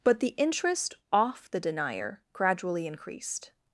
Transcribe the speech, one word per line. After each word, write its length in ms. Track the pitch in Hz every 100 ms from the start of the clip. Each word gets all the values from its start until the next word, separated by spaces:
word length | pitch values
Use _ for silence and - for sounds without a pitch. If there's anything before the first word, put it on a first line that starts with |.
But 160 | 247 226
the 100 | 254
interest 640 | - 302 320 349 359 - - _
off 380 | 202 240 - -
the 80 | 185
denier 640 | 175 156 143 95 104 202 _
gradually 560 | - 185 180 180 175 165
increased. 640 | 151 - - - - - _ _